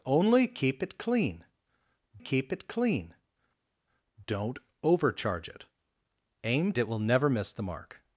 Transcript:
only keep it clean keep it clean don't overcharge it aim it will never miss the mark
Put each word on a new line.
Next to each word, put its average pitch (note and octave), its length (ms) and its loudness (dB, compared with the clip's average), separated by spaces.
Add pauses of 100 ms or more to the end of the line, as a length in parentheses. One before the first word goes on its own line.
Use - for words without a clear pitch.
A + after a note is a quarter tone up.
only G#3+ 420 4
keep - 340 -2
it - 160 -6
clean D3 480 -2 (720)
keep C3 340 -2
it - 160 -8
clean D#3+ 480 -2 (1120)
don't G#2+ 320 -4 (240)
overcharge A#2+ 680 0
it - 160 -18 (760)
aim C#3+ 340 0
it A#2 100 0
will A2 120 -4
never B2+ 300 2
miss A2 240 0
the A2+ 100 -8
mark - 400 -10 (140)